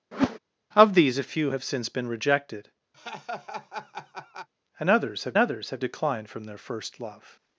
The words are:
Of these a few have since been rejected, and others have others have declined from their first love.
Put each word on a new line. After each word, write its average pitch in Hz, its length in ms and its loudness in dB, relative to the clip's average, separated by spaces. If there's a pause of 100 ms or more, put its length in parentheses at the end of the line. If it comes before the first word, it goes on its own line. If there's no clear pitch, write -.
(720)
Of 214 200 8
these 135 240 6
a 135 60 -2
few 151 280 -2
have 131 160 -4
since 123 240 -4
been 120 200 -4
rejected, 117 600 -2 (2000)
and 160 120 0
others 147 340 2
have 123 140 -6
others 143 320 0
have 127 100 -8
declined 127 500 -4
from 110 160 -12
their 104 120 -12
first - 440 -10
love. 107 380 -14 (200)